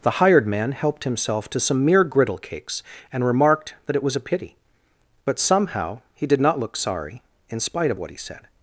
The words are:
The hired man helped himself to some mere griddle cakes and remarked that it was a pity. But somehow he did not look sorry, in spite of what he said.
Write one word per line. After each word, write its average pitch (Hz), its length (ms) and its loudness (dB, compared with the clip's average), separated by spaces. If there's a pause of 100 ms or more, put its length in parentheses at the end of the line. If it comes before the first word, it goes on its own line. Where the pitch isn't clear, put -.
The 117 80 2
hired 175 360 4
man 107 240 -2
helped 147 320 -4
himself 110 460 -4
to 131 100 -4
some 135 260 0
mere 185 180 6
griddle 131 340 2
cakes - 440 -12 (300)
and 127 140 -2
remarked 147 500 2 (100)
that 143 100 -6
it 131 80 0
was 139 120 -2
a 139 40 -2
pity. - 380 -6 (680)
But 139 140 -2
somehow 120 640 0 (120)
he - 120 -6
did 139 160 2
not 147 180 2
look 113 160 -6
sorry, 90 460 -6 (280)
in 113 100 -6
spite 160 320 -2
of 98 80 -4
what 80 140 -8
he - 60 -18
said. - 320 -16 (140)